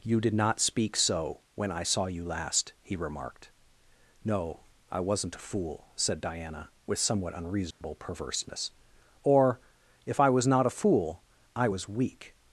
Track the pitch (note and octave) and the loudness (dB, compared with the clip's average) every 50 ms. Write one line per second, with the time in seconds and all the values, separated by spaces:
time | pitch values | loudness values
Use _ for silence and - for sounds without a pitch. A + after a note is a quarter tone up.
0 | - A2+ A#2 A2+ A2 A2+ G#2+ G#2+ G#2+ A2 A2+ - - - - B2+ A2 G#2 - - | 0 0 0 2 2 2 2 2 2 2 2 0 -2 -2 0 -2 -2 -2 0 0
1 | - - G2 E2 D#2+ D2 - - _ _ _ - G#2 G2 E2+ E2+ E2+ - - - | 0 2 0 0 -2 -4 -8 -10 _ _ _ -4 -4 -4 -2 -4 -2 -2 -2 -2
2 | F#2+ F#2 F2+ E2+ E2+ E2+ E2 E2 E2 - - - - - - _ _ - G2 E2 | -2 -2 -4 -6 -6 -6 -4 -4 -4 -2 -2 -2 -4 -4 -16 _ _ -8 -6 -6
3 | E2 - D2 C#2 C2 - - - - - _ _ _ _ _ _ _ _ _ _ | -6 -6 -6 -8 -10 -10 -12 -16 -20 -20 _ _ _ _ _ _ _ _ _ _
4 | _ _ _ _ - A2 G#2+ G2 E2+ E2 D#2 - - _ _ _ _ _ - F#2 | _ _ _ _ -2 -2 0 0 -2 -4 -8 -12 -16 _ _ _ _ _ -4 -2
5 | F2+ F#2+ G#2 G2 - F2 - - - - - G#2 F2 D#2 D2 - - _ _ - | 0 0 0 -2 -2 -6 -8 -10 -12 -6 -4 -4 -4 -4 -8 -10 -14 _ _ -4
6 | - - F#2+ D#2 - E2 E2 E2 E2 D#2+ D#2 D2+ - - _ _ _ - G#2 - | -2 -2 -2 -4 -4 -6 -6 -6 -10 -10 -10 -12 -14 -16 _ _ _ -6 -4 -2
7 | - - A#2 G2+ F2+ E2+ D#2+ E2+ E2+ E2+ G2 G2+ F#2 D#2+ - _ - D#2 - _ | 0 0 0 0 -2 -4 -6 -8 -6 -4 -2 -2 -2 -4 -8 _ -10 -10 -10 _
8 | - - F2 - D2 B1 - - - - - - - - _ _ - _ - - | -10 -10 -8 -8 -8 -6 -6 -6 -8 -8 -10 -10 -10 -10 _ _ -20 _ -20 -20
9 | _ _ _ _ _ C#3+ C#3 C#3 C3 C3 A#2+ - _ _ _ _ _ _ _ _ | _ _ _ _ _ 6 6 8 8 6 4 0 _ _ _ _ _ _ _ _
10 | _ C#3 A#2+ - C#3 C3+ B2+ B2+ A#2+ C3+ C3+ B2+ B2+ A#2+ - - - G#3 E3+ A2 | _ -4 4 6 6 6 6 6 6 6 6 6 4 2 0 2 4 4 4 4
11 | E2+ D#2+ E2+ - _ _ _ _ _ _ _ A#2 B2 A2+ G2 F#2+ - - G2+ A#2 | 2 0 -6 -8 _ _ _ _ _ _ _ 0 0 2 2 -2 -6 -6 -2 -2
12 | C3 - - _ - - _ _ _ _ | -2 -2 -2 _ -20 -20 _ _ _ _